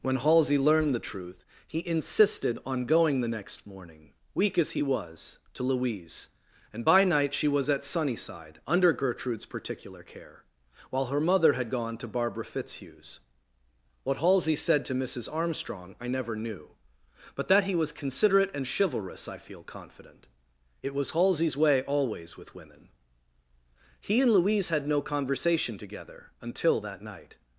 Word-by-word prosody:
When 130 Hz, 0 st, -1 dB
Halsey 150 Hz, +2 st, +3 dB
learned 150 Hz, 0 st, +2 dB
the 120 Hz, -, -5 dB
truth, 90 Hz, -1 st, -10 dB, 0.2 s
he 165 Hz, +2 st, -6 dB
insisted 165 Hz, -, +6 dB
on 130 Hz, -1 st, -4 dB
going 155 Hz, -2 st, +2 dB
the 120 Hz, -, -3 dB
next 110 Hz, -3 st, -4 dB
morning, 85 Hz, -6 st, -17 dB, 0.2 s
weak 205 Hz, 0 st, 0 dB
as 170 Hz, -, +4 dB
he -, -, -2 dB
was, 90 Hz, -, -3 dB, 0.2 s
to -, -, -6 dB
Louise, 125 Hz, -10 st, -2 dB, 0.4 s
and 115 Hz, +1 st, -8 dB
by 190 Hz, +1 st, +6 dB
night 145 Hz, -7 st, +1 dB
she 150 Hz, -, +3 dB
was 145 Hz, 0 st, 0 dB
at 140 Hz, -1 st, 0 dB
Sunnyside, 110 Hz, -, +1 dB
under 175 Hz, 0 st, +3 dB
Gertrude's 125 Hz, -3 st, -4 dB
particular -, -, -9 dB
care, -, -, -18 dB, 0.5 s
while 130 Hz, 0 st, -2 dB
her 140 Hz, +3 st, -2 dB
mother 165 Hz, -1 st, +3 dB
had 120 Hz, -3 st, -4 dB
gone 115 Hz, -2 st, -4 dB
to 120 Hz, +1 st, -8 dB
Barbara 120 Hz, +1 st, -4 dB
Fitzhugh's. -, -, -8 dB, 0.9 s
What 135 Hz, +1 st, -2 dB
Halsey 170 Hz, -1 st, +3 dB
said 150 Hz, -1 st, +3 dB
to -, -, -1 dB
Missus 130 Hz, -2 st, -2 dB
Armstrong 155 Hz, -, -3 dB
I 125 Hz, -, -8 dB
never 125 Hz, -3 st, -4 dB
knew, 110 Hz, -8 st, -8 dB, 0.7 s
but -, -, -6 dB
that 195 Hz, +1 st, +5 dB
he 195 Hz, -1 st, -2 dB
was 160 Hz, -3 st, +1 dB
considerate 195 Hz, +8 st, +2 dB
and 135 Hz, -2 st, -4 dB
chivalrous 130 Hz, -, -1 dB
I -, -, -9 dB
feel -, -, -15 dB
confident. -, -, -17 dB, 0.5 s
It 140 Hz, 0 st, -6 dB
was 140 Hz, -1 st, +1 dB
Halsey's 165 Hz, -4 st, +1 dB
way 145 Hz, -3 st, +3 dB
always 130 Hz, -12 st, -4 dB
with -, -, -17 dB
women. -, -, -18 dB, 1.1 s
He 220 Hz, +6 st, 0 dB
and 255 Hz, -3 st, +4 dB
Louise 200 Hz, -1 st, +3 dB
had 150 Hz, -3 st, -2 dB
no 145 Hz, -1 st, 0 dB
conversation 145 Hz, -2 st, 0 dB
together -, -, -14 dB
until -, -, 0 dB
that -, -, -10 dB
night. -, -, -14 dB
140 Hz, 160 wpm, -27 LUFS, 120-165 Hz, 1.1 s, insisted